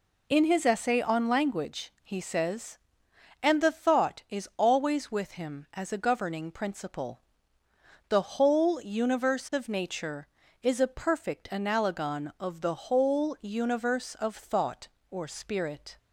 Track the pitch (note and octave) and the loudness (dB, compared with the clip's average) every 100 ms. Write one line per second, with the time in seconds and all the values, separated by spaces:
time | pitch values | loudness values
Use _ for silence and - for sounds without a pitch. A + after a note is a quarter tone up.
0 | _ _ _ D4 D#4 E4+ C#4 A3 - A#3+ | _ _ _ 2 4 4 2 0 0 0
1 | - A#3 A#3 B3 D4+ F#3+ C#3+ - - _ | 2 0 2 2 2 -2 -6 -8 -12 _
2 | - F#3+ - F3 E3 G#3+ - - _ _ | -10 -8 -4 -2 -2 -4 -12 -18 _ _
3 | _ _ - _ C#4 D#4 D#4+ D#4 - D4 | _ _ -20 _ 2 4 2 2 2 4
4 | E3+ - _ G3+ - - A3 C4 C#4+ D4 | 2 -4 _ -10 -8 2 4 4 2 -2
5 | - G#3+ F#3+ - D#3 C#3+ D3 - F#3+ G#3 | -2 -4 -4 -8 -10 -10 -12 -10 -6 -2
6 | A#3+ B3 F3+ D#3+ D#3+ - G3+ G3 F#3+ - | 0 0 -2 -4 -8 -6 -8 -6 -12 -8
7 | B2 A#2+ _ _ _ _ _ _ _ - | -8 -10 _ _ _ _ _ _ _ -20
8 | _ G3+ F#3 - C#4 D4+ E4 D#4+ G#3 G#3 | _ 2 2 4 6 6 4 2 -4 -2
9 | A#3+ B3+ B3+ C4 - C#4+ A#3 G3 F3+ - | 0 2 0 -2 -2 -4 -2 -4 -4 -6
10 | D#3+ D3 - _ _ _ A#3+ A#3+ B3+ - | -6 -8 -12 _ _ _ -2 2 0 0
11 | - D#4+ - D3 - G3+ G3+ A3 G#3 F3 | -2 0 -2 -6 -6 -4 0 2 0 -2
12 | D3 D3 D3 - F#3 E3 E3+ D#3+ - B3+ | -4 -4 -8 -6 -8 -2 -2 -2 2 4
13 | C4+ C#4+ D4+ C4+ G3+ A3 A#3+ A#3+ A#3+ B3 | 4 2 0 -4 -6 -2 0 0 0 -2
14 | - - A3 - - G3+ C#3 - - _ | -4 -4 -4 -4 -2 0 0 -4 -18 _
15 | _ F#3+ D#3 - - G3+ D#3+ D3 - - | _ -8 -8 -10 -6 -2 -2 -6 -14 -20
16 | _ | _